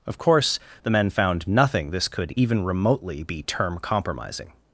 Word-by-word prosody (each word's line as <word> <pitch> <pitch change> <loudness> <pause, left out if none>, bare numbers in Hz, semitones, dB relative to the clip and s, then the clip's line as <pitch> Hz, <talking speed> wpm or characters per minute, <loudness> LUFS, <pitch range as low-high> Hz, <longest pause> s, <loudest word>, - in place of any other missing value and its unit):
Of - - -7
course, 160 -5 +4 0.2
the 115 - -2
men 105 -2 +3
found 90 -3 0
nothing 100 - +2
this 95 -1 0
could 90 - -6
even 115 -5 +1
remotely 95 - -1
be 80 -2 -8
term 85 +3 -3
compromising. - - -5
95 Hz, 165 wpm, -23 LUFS, 85-115 Hz, 0.2 s, course